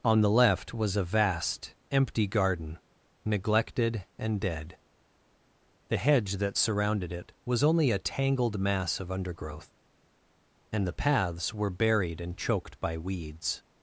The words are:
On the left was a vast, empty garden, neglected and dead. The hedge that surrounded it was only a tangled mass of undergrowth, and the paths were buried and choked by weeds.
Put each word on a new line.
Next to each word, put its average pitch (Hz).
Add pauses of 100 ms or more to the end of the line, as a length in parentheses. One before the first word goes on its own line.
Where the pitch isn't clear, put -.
On 110
the 104
left 110
was 110
a 101
vast, 90 (160)
empty 127
garden, 92 (440)
neglected 110 (120)
and 110
dead. 80 (1080)
The 113
hedge 104
that 101
surrounded 104
it 87 (120)
was 123
only 160
a 101
tangled 123
mass 98
of 90
undergrowth, 85 (960)
and 101
the 87
paths 92
were 104
buried 92
and 87
choked -
by 82
weeds. 80 (180)